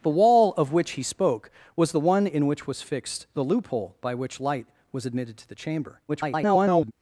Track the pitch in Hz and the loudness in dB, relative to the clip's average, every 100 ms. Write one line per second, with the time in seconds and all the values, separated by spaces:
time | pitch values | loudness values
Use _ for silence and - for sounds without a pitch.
0 | 160 151 220 240 208 175 139 165 165 - | 0 4 6 6 6 2 0 0 0 -6
1 | 127 - 185 165 - _ - - 165 156 | -8 -2 0 0 -8 _ -10 0 0 2
2 | 160 196 202 147 143 147 - 131 - 135 | 2 2 2 0 0 -2 -6 -10 -8 -8
3 | - - - 151 135 233 - 123 95 _ | -8 -12 -8 -6 0 -2 -2 -6 -6 _
4 | 123 123 131 - 135 139 117 _ _ 135 | -8 -6 -8 -6 -4 -4 -8 _ _ -8
5 | 123 123 117 110 - - 156 156 135 - | -6 -6 -8 -12 -20 -12 -6 -6 -6 -14
6 | - 147 151 156 202 190 196 175 127 _ | -8 -6 -2 -2 2 4 4 2 0 _